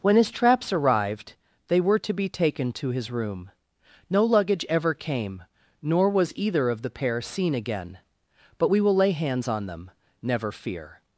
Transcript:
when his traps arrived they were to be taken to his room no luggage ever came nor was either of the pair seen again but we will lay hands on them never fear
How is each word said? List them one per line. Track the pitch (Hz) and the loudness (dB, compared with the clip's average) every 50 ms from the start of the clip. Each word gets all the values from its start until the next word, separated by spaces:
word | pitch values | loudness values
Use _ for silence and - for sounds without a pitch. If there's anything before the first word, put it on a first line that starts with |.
when | - 196 208 | 4 6 6
his | 226 226 - | 6 4 2
traps | - - 247 240 254 247 - - 196 | 0 2 4 4 4 4 0 -4 -2
arrived | 165 143 135 120 107 104 101 107 104 - - - _ _ _ _ _ _ | 2 4 4 4 4 2 -2 -4 -8 -10 -20 -20 _ _ _ _ _ _
they | _ 175 180 | _ 2 2
were | 175 190 208 214 | 4 4 2 0
to | - - 196 | 0 -4 -4
be | 180 196 | -2 -4
taken | 190 - - 175 156 - - 131 123 117 | -4 -2 0 0 0 0 0 -4 -4 -4
to | - - 131 | -4 -4 -4
his | 123 131 113 117 | -4 -4 -6 -4
room | 123 120 110 107 98 90 90 98 _ _ _ _ _ _ _ _ - _ _ _ | -4 -4 -4 -4 -6 -8 -12 -14 _ _ _ _ _ _ _ _ -20 _ _ _
no | 180 196 220 | 0 2 2
luggage | 233 233 208 196 175 202 170 - | 4 4 4 4 2 -2 -2 0
ever | - 160 165 156 165 156 | -2 -2 0 0 0 -2
came | _ - 160 143 123 110 98 95 92 87 _ _ _ _ _ _ _ | _ -4 -4 -2 -2 -2 -4 -6 -10 -14 _ _ _ _ _ _ _
nor | - 151 165 175 190 202 | -4 0 2 2 2 2
was | 202 196 180 - - | 2 2 0 0 -2
either | - 202 214 175 156 131 123 | -4 -4 0 0 2 2 0
of | 117 113 | 0 -2
the | 120 123 | -6 -8
pair | _ - 143 123 117 120 | _ -4 -2 -2 -2 -2
seen | 117 - - 196 185 170 143 | -6 -6 -4 -2 0 0 0
again | 123 104 - 110 98 87 87 90 - _ _ _ _ _ _ _ _ _ _ _ | -2 -2 -4 -6 -6 -6 -10 -14 -18 _ _ _ _ _ _ _ _ _ _ _
but | _ 170 | _ 0
we | 160 190 208 | 2 2 2
will | 202 208 196 | 2 2 4
lay | 190 190 202 | 4 2 2
hands | 175 143 165 139 127 127 120 127 | 2 0 -2 -2 -2 -2 -2 -2
on | 113 107 101 | -4 -4 -4
them | 95 85 82 87 92 _ _ _ _ _ _ | -8 -10 -12 -14 -18 _ _ _ _ _ _
never | - 123 123 113 110 104 | -4 -2 -2 -2 -2 -6
fear | - - - 113 92 82 78 78 - _ _ _ _ | -8 -6 -8 -8 -8 -8 -10 -14 -20 _ _ _ _